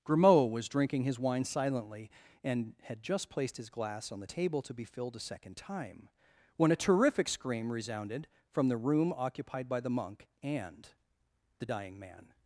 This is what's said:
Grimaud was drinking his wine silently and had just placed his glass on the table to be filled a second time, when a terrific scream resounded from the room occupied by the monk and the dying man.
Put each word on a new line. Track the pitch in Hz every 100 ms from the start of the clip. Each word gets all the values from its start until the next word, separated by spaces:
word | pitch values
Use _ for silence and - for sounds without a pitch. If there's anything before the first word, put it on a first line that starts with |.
Grimaud | - 160 190 170 123
was | 113 110
drinking | 143 139 139
his | 131 120
wine | 131 127
silently | 131 147 135 127 107 107 110 - - _
and | 139 123 113 -
had | - 110
just | 113 190 -
placed | - 131 -
his | 113
glass | - 107 107 -
on | 101
the |
table | 98 - 180 151
to | -
be | 120
filled | 113 - 123 117
a |
second | - - 98 92
time, | - 196 110 85 104 _ _ _ _ -
when | 160
a | 165
terrific | - 185 277 - -
scream | - 131 117 113
resounded | 117 110 107 104 123 160 _ _
from | - 131
the | 120
room | 123 151 165 135
occupied | 127 - 139 131 127
by | 123
the | 127
monk | 123 92 101 - _
and | 139 147 92 76 - _ _ _ _ _ _ _
the |
dying | 120 110 95 98
man. | 95 90 - _